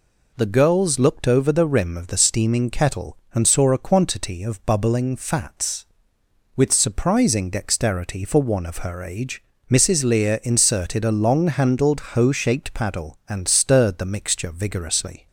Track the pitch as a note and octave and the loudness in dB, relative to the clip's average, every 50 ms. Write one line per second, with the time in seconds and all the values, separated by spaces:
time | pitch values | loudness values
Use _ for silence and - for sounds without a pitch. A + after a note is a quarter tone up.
0 | _ _ _ _ _ _ _ - A#2 G2+ G2 B2+ C#3+ D#3+ F3 F#3 G3 F3 C#3+ - | _ _ _ _ _ _ _ -4 -4 2 4 4 4 4 4 2 0 0 0 4
1 | B2+ D#3 - - - B2+ B2 C3+ C3+ D3 D3+ E3 E3+ D3+ C#3 A2+ F#2 E2+ E2+ E2+ | 2 2 2 2 0 2 2 4 2 2 2 2 2 2 2 0 0 0 -6 -8
2 | F2+ - - F#2 - - - A#2 A2+ A2 A#2+ A#2+ B2 A#2+ - - D#3 C3+ - F#2 | -8 -6 0 0 0 0 2 0 0 2 2 0 0 -2 0 2 2 2 0 -4
3 | - - - - _ _ - A#2 A2+ - - - C#3 C3 C3 B2+ - - F#3+ F#3+ | -10 -10 -14 -18 _ _ -2 0 2 2 4 4 4 4 4 0 2 2 4 4
4 | F3+ - - - - - F2+ E2+ F#2+ A#2 G#2+ - _ - A2 G#2 G#2+ A2+ A#2 B2 | 4 2 -2 -8 -8 -8 -8 -8 -6 -8 -8 -4 _ 0 0 2 2 0 0 0
5 | B2 B2+ B2+ - - - F3 C#3+ F2+ - _ _ - - - - - _ _ _ | -2 -2 -4 -6 -4 -4 -4 -4 -4 -8 _ _ -6 -6 -6 -8 -12 _ _ _
6 | _ _ _ _ _ _ _ _ _ _ _ - C3+ - - - - A#2 - - | _ _ _ _ _ _ _ _ _ _ _ 0 2 2 2 0 0 0 -2 -2
7 | - E3+ G3+ B3 B3+ F#3 A2+ G#2 F#2 F2+ F#2 G2+ - - - - B2 A2 F#2+ F2+ | 0 0 2 2 2 2 2 0 -2 -2 -6 -8 -4 -4 -2 0 0 0 0 -2
8 | F2 - - F#2+ F#2+ - - D3+ C#3 A#2+ G#2+ F#2+ F2 E2+ E2 - - F#2 F2 F2+ | -6 -8 -8 -8 -6 0 0 2 2 2 -2 -2 -4 -6 -8 -8 -8 -8 -8 -8
9 | F2+ F2+ F2 G#2+ B2+ B2+ - - _ _ _ _ _ _ A#2+ C3 - - F#3+ D3+ | -10 -10 -8 -8 -8 -8 -10 -14 _ _ _ _ _ _ 2 2 4 2 0 0
10 | C3 A#2+ A#2 A2 G#2 G#2 G#2+ A2+ - A#2+ A#2+ A2+ - - A2+ F#2+ F2 - - A2+ | 2 2 2 2 2 0 -2 -2 -2 0 0 2 2 2 0 -2 -4 -4 -4 -2
11 | G#2+ A2+ A2 G#2+ G#2+ A2+ C3 D#3 F3 F3 C3 - C3+ B2+ B2+ A#2+ C#3 D3 D3 - | -2 0 0 2 2 2 2 2 0 0 0 0 0 0 2 2 2 0 0 -2
12 | - - - A#2 A#2 C3 C#3 - - A#2+ A#2+ D3+ - - - - A#2 G2+ - F2+ | -6 -4 0 2 2 2 2 0 0 -2 -2 -2 -4 -10 -6 -4 -6 -4 -4 -8
13 | D#2 D#2+ - _ _ - G#2 G2 F2 - - - - - C3+ C3 A#2+ G#2 F2 - | -10 -12 -16 _ _ -8 -8 -6 -2 0 0 0 2 4 4 6 6 4 0 -4
14 | - F#2 G#2 G#2+ - - - - - F2 D#2+ E2+ G#2 G2+ F#2 F#2+ E2 - - - | -6 -6 -6 -6 -4 -4 -4 -4 -4 -10 -6 -6 -6 -4 -4 -6 -6 -4 -4 -4
15 | - F2+ E2 - _ _ | -4 -6 -14 -16 _ _